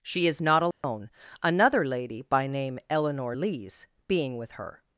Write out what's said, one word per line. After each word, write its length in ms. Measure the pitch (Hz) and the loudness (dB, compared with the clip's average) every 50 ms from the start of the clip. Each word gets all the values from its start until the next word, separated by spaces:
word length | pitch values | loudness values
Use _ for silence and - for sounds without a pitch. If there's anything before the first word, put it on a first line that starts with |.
| _ | _
She 240 | - - 185 170 | -4 0 2 2
is 140 | 170 151 - | 2 2 2
not 220 | 160 156 156 160 170 | 4 4 4 6 4
alone; 460 | 175 - _ - 135 113 107 101 107 _ - - - - - - | 2 -2 _ -4 -4 -4 -6 -8 -14 _ -20 -20 -20 -10 -2 0
another 420 | 170 170 185 214 269 277 240 156 | 2 4 6 4 4 4 2 0
lady, 360 | 135 131 123 127 123 113 117 | 0 -2 -4 -4 -6 -8 -12
by 260 | 131 _ 139 135 135 | -2 _ 2 2 2
name 320 | 135 139 139 135 135 127 123 _ - | 0 -4 -4 -4 -4 -8 -10 _ -2
Eleanor 460 | 156 156 151 151 143 139 127 120 | 0 0 0 0 -2 -4 -4 -6
Lees, 540 | 120 127 170 214 180 123 98 95 - - - _ _ _ _ | -4 -4 -4 -4 -4 -6 -8 -8 -10 -10 -10 _ _ _ _
being 300 | - 190 175 147 131 123 | -2 0 0 0 -2 -6
with 160 | 117 117 - | -8 -10 -12
her. 300 | - - 101 - - _ _ _ _ | -12 -12 -12 -12 -12 _ _ _ _